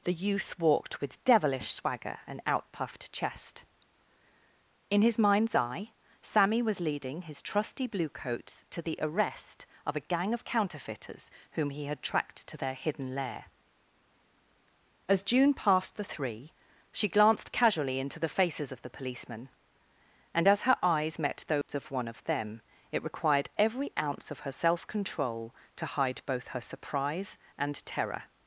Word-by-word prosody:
The 180 - +1
youth 195 +3 -2
walked 160 -4 +3
with 140 -2 -7
devilish 150 - +5
swagger - - -3
and - - -9
outpuffed - - -3
chest. - - -5 1.2
In 205 0 +5
his 230 0 +5
mind's 215 +1 +5
eye 125 - 0 0.3
Sammy 215 +3 +5
was 215 -5 +1
leading 150 0 -3
his 150 -3 -7
trusty 215 +5 0
bluecoats 155 - -4
to 170 - -3
the 160 -1 -3
arrest 160 +8 -1 0.2
of - - -2
a - - -3
gang 180 +5 0
of 240 - -3
counterfeiters 190 - -3 0.2
whom 150 -3 -1
he 145 +1 -6
had 150 +1 -5
tracked - - -1
to - - -7
their 130 -1 -2
hidden 135 -1 -4
lair. 135 -1 -4 1.6
As 195 0 +4
June 265 +7 +6
passed 190 -5 +3
the 210 - -5
three 130 +1 -5 0.4
she 210 - +2
glanced 210 +2 +5
casually 150 - +3
into 140 +4 -4
the 165 -1 -1
faces 155 -7 +2
of 130 - -9
the 125 - -9
policemen, 125 -1 -5 0.8
and 170 +3 +4
as 200 +1 +8
her 255 0 +6
eyes 160 -2 +2
met 145 -3 -1
those 145 -2 0
of 140 - -4
one 125 -3 -2
of 115 - -11
them 110 0 -2 0.3
it - - 0
required 145 -3 +1
every 225 +7 +2
ounce 145 -2 -1
of 145 - -7
her 135 - -5
self 165 +5 +3
control 130 - -3 0.2
to - - -4
hide 135 -3 -1
both 130 -2 -3
her 125 - -5
surprise 145 - -3 0.2
and 145 0 -1
terror. - - -3
155 Hz, 155 wpm, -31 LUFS, 135-200 Hz, 1.6 s, as